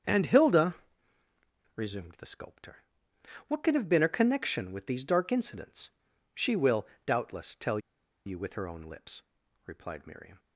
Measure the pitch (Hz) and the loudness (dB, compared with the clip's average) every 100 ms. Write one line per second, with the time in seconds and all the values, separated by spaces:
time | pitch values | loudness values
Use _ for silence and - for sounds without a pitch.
0 | - 202 143 240 311 170 175 - _ _ | 2 0 6 6 8 6 2 -4 _ _
1 | _ _ _ _ _ _ _ - 107 104 | _ _ _ _ _ _ _ -8 -8 -8
2 | 82 - - - - _ - - _ _ | -12 -16 -16 -14 -16 _ -20 -20 _ _
3 | _ _ - - _ 294 320 294 180 165 | _ _ -20 -20 _ 0 2 0 4 4
4 | 160 - 233 262 - - 92 95 - 127 | 4 4 2 2 -2 -4 -4 -8 -4 -6
5 | 139 180 180 247 - - - - - _ | 2 0 2 -2 -2 -10 -14 -14 -16 _
6 | _ _ _ - - 214 135 110 - _ | _ _ _ -6 -2 2 2 2 -2 _
7 | - 123 120 90 - - - 107 - _ | -2 -2 -2 -10 -12 -8 -4 -4 -6 _
8 | _ _ 98 90 92 - 90 85 80 78 | _ _ -10 -8 -6 -6 -8 -10 -12 -14
9 | - - _ _ _ _ - 80 - 78 | -14 -14 _ _ _ _ -18 -12 -10 -12
10 | - - - 90 _ | -14 -18 -20 -20 _